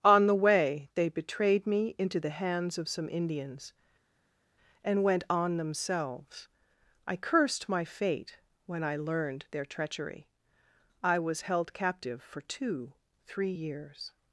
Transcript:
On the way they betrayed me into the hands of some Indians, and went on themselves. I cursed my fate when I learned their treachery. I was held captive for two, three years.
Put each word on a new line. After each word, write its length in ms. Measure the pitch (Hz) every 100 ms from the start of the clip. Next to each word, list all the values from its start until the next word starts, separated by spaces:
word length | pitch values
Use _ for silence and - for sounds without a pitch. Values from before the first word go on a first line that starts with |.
On 220 | 202 202
the 100 | 202
way 540 | 202 202 202 143 147 143
they 140 | - 170
betrayed 580 | 165 160 - 202 196 208
me 260 | 208 220 -
into 200 | 185 180
the 120 | 156
hands 480 | 151 185 175 175 175
of 100 | 160
some 180 | - 160
Indians, 640 | 170 170 151 135 131 - _ _ _ _ _ _ _ _ _ _ _
and 180 | - 196
went 200 | 196 185 -
on 300 | 175 175 170
themselves. 920 | 156 151 - 180 143 127 147 - - _ _ _ _ _ -
I 100 | 180
cursed 500 | - 330 285 - -
my 160 | 185
fate 540 | 165 - 202 147 - - _ _ -
when 160 | 170
I 120 | 156
learned 520 | 147 151 165 151 135 -
their 160 | 151
treachery. 640 | 143 - 151 - 147 - - _ _ _ _ _ _ _
I 140 | 180 175
was 300 | 165 156 -
held 240 | 175 165
captive 480 | - 185 185 127 120
for 200 | - 147
two, 500 | - - 254 147 120 _ _ _
three 280 | - - 190
years. 640 | 180 160 143 147 139 - _ _